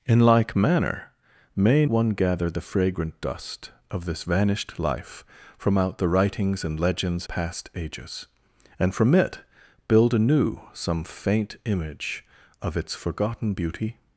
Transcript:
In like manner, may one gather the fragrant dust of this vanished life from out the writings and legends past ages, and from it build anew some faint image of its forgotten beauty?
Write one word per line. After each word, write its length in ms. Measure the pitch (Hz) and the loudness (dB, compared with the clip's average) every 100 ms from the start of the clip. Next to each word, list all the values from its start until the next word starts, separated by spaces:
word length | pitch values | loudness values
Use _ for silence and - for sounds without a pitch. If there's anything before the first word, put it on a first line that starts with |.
In 140 | - 117 | 4 6
like 360 | 117 117 113 | 8 6 4
manner, 560 | 98 113 170 85 - - _ _ _ _ | 0 2 2 0 -4 -10 _ _ _ _
may 300 | - 101 147 151 | 2 4 4 4
one 220 | 113 117 | 2 0
gather 400 | 101 92 90 85 | 2 0 2 -2
the 100 | 85 | -4
fragrant 580 | - 98 92 90 82 - | -4 0 0 0 -6 -6
dust 500 | 69 - - - - _ _ | -8 -8 -12 -16 -18 _ _
of 140 | 92 | -6
this 180 | 87 82 | -4 -6
vanished 560 | - 90 104 95 - - | 0 2 2 0 -6 -4
life 460 | 80 62 - - - - - - | -2 -2 -8 -20 -20 -20 -20 -4
from 220 | 104 98 | 0 2
out 180 | 92 - | 0 0
the 120 | 87 | 0
writings 540 | 92 98 - 98 98 | 2 2 0 -2 -2
and 160 | 82 78 | -4 -2
legends 480 | 87 90 90 87 - | -2 0 -4 -4 -4
past 420 | - 85 - - | -6 -6 -8 -12
ages, 520 | 92 78 - - - - _ _ _ _ _ | -10 -8 -10 -14 -16 -18 _ _ _ _ _
and 160 | 92 | -2
from 180 | - 110 | 2 4
it 280 | 180 - - _ _ - _ - | 4 2 -6 _ _ -20 _ 4
build 280 | 110 117 | 6 6
anew 460 | 117 113 151 113 - - | 4 4 4 2 -2 -14
some 320 | - - 82 | -10 -4 -2
faint 520 | 80 - 98 107 104 - | -4 -4 0 0 -2 -8
image 600 | - 95 78 73 - - _ _ _ _ | -4 -2 -4 -8 -10 -10 _ _ _ _
of 160 | 95 80 | -4 -4
its 180 | - | -6
forgotten 580 | - 87 - 104 117 110 | -6 -6 -2 -4 -2 -4
beauty? 460 | 95 - - 110 - _ | -2 -4 -4 -6 -6 _